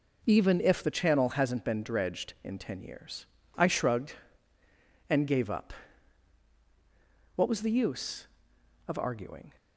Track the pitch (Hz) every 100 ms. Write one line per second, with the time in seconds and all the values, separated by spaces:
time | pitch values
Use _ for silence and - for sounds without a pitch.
0 | _ _ - 214 190 175 - 180 151 -
1 | 175 147 123 143 131 123 - 110 107 113
2 | 90 87 - - - 98 - 95 - -
3 | - - - _ _ - 180 - 139 120
4 | 147 - - _ _ _ _ _ _ _
5 | _ 143 143 135 104 90 - - - _
6 | _ _ _ _ _ _ _ _ _ _
7 | _ _ _ - 185 214 220 233 214 127
8 | - - - _ _ _ _ _ - 156
9 | 127 113 92 - 156 _ _